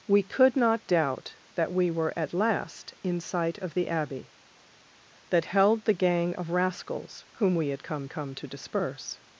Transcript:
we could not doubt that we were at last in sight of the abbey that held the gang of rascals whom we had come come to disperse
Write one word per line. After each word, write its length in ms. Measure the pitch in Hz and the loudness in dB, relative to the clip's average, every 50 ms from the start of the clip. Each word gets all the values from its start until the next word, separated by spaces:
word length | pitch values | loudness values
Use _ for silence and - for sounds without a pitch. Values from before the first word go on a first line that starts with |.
| _ | _
we 160 | - 202 208 190 | 4 4 4 4
could 320 | - - - 254 262 - | 0 4 4 4 4 6
not 320 | 269 240 226 226 226 - | 4 2 2 2 0 2
doubt 480 | - 180 170 151 139 127 - - - - - - - _ | 2 4 4 4 2 0 -4 -8 -16 -18 -18 -20 -8 _
that 180 | - 165 - | -2 -2 0
we 200 | 175 185 180 175 | 2 0 2 2
were 200 | 165 165 160 160 - | 2 0 -2 -2 -2
at 160 | - 160 - - | -2 -4 -2 -2
last 640 | 180 208 233 202 233 - 160 - - - - - - - | 0 0 0 0 -2 -4 -6 -12 -16 -16 -18 -16 -6 -4
in 160 | 180 175 175 | -2 -2 -2
sight 400 | - - - 175 165 165 165 - | -4 -4 -4 -2 -2 -2 -4 -4
of 160 | - 170 - | -8 -4 -2
the 120 | 180 175 | -4 -2
abbey 440 | - 170 160 151 131 143 127 135 - - - _ - _ _ - - - _ _ _ _ _ _ - - - _ _ | 0 -2 -2 -2 -4 -6 -10 -10 -14 -20 -20 _ -20 _ _ -20 -20 -20 _ _ _ _ _ _ -20 -20 -20 _ _
that 240 | 185 170 160 - 180 | 2 2 2 2 2
held 320 | 196 190 208 226 220 - | 4 4 4 4 2 2
the 80 | - 208 | 0 2
gang 400 | - 190 180 175 175 170 175 - | 2 2 2 4 2 0 0 -2
of 120 | - 175 160 | -4 -4 0
rascals 800 | 170 180 180 185 185 - - - 143 135 - - - - - - | 0 2 2 0 -2 -6 -8 -6 -6 -6 -6 -10 -18 -20 -20 -20
whom 220 | - - 220 185 180 | -4 0 2 2 2
we 140 | 165 156 143 | 2 0 0
had 160 | 139 139 - | -2 -4 -6
come 240 | - 160 143 139 139 | -6 -6 -6 -6 -6
come 240 | - 160 143 139 135 | -6 -6 -6 -6 -8
to 140 | - - 143 | -10 -10 -10
disperse 720 | - 143 - - - 208 185 131 139 135 - - - - - - - | -10 -12 -12 -4 -2 -2 -2 -2 -4 -8 -12 -12 -12 -14 -18 -20 -20